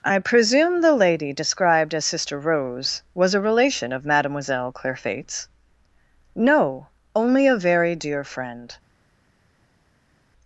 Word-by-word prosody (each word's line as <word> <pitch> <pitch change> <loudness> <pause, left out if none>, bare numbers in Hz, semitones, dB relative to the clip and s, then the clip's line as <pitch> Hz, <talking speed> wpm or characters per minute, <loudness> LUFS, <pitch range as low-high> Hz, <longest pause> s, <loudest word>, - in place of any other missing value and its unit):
"I 195 - +2
presume 255 - +3
the 325 -2 +5
lady 165 - +1
described 160 +2 +1
as 155 -2 -3
'Sister 150 -4 -3
Rose' 135 -4 -3
was 185 +2 +1
a - - +3
relation 220 - +1
of 130 0 -7
Mademoiselle 140 -3 -1
Clairfait's?" 130 0 -8 0.8
"No, 205 - +1 0.3
only 255 +5 +3
a 255 -2 +3
very 170 -2 +1
dear 145 -2 -6
friend. 120 -3 -12
160 Hz, 115 wpm, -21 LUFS, 140-220 Hz, 0.8 s, the